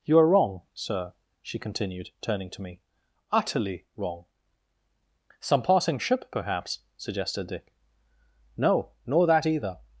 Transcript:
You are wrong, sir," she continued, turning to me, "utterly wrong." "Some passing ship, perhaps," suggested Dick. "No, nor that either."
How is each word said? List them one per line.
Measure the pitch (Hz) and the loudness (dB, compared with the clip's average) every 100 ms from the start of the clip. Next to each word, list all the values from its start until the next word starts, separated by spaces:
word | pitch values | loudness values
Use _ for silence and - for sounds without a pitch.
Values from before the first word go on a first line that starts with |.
You | - 160 | 6 6
are | 160 | 8
wrong, | 196 117 92 _ | 6 4 -2 _
sir," | - - 98 90 _ _ _ | -14 -6 -4 -4 _ _ _
she | - 117 | -12 -8
continued, | 110 - 98 90 90 _ | -6 -4 -4 -4 -10 _
turning | - 101 92 | -4 -4 -4
to | - | -10
me, | 95 92 _ _ _ _ _ | -12 -12 _ _ _ _ _
"utterly | 220 214 139 98 90 _ | -2 0 -2 -2 -4 _
wrong." | - 95 87 - _ _ _ _ _ _ _ _ _ _ _ | -6 -6 -6 -16 _ _ _ _ _ _ _ _ _ _ _
"Some | - 139 | 0 0
passing | 117 185 - 131 | 4 2 2 -2
ship, | - 254 - | 0 -2 -2
perhaps," | 113 95 92 - - _ _ | -6 -2 -4 -4 -14 _ _
suggested | - 98 92 - 90 | -6 -4 -4 -6 -6
Dick. | 90 _ _ _ _ _ _ _ _ _ - | -8 _ _ _ _ _ _ _ _ _ -2
"No, | 147 151 - _ | 0 0 -2 _
nor | - 147 170 | -2 2 4
that | 160 | 4
either." | 160 156 101 85 - _ | 2 0 -4 -8 -18 _